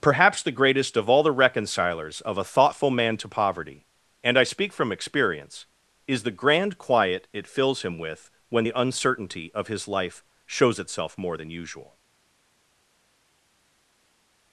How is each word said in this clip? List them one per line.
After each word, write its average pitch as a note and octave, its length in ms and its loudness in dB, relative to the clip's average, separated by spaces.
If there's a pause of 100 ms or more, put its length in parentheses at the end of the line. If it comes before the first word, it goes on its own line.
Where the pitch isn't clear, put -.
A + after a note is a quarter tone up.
Perhaps D#3+ 400 6
the E3+ 100 -4
greatest C3 460 0
of G#2 120 0
all C#3 120 6
the D#3 100 2
reconcilers F#2+ 880 0
of G2+ 180 -4
a G2 40 -4
thoughtful C#3+ 460 2
man A#2 280 0
to G#2+ 120 -12
poverty E2+ 560 -4 (400)
and B2 160 2
I B2+ 60 6
speak G3 280 -4
from A#2+ 200 -2
experience F2+ 720 -4 (400)
is - 160 -4
the A#2+ 80 -4
grand D#3+ 480 0
quiet G2 540 2
it G2+ 160 -10
fills C3+ 340 -2
him F2 160 -6
with D#2+ 320 -12 (180)
when A#2 140 2
the A2+ 160 0
uncertainty B2 800 -2
of G2+ 140 -6
his G#2+ 200 -8
life F#2+ 340 -4 (240)
shows A#2+ 320 2
itself E2+ 380 -8
more F2+ 220 -6
than D#2+ 140 -12
usual. E2+ 460 -14 (2500)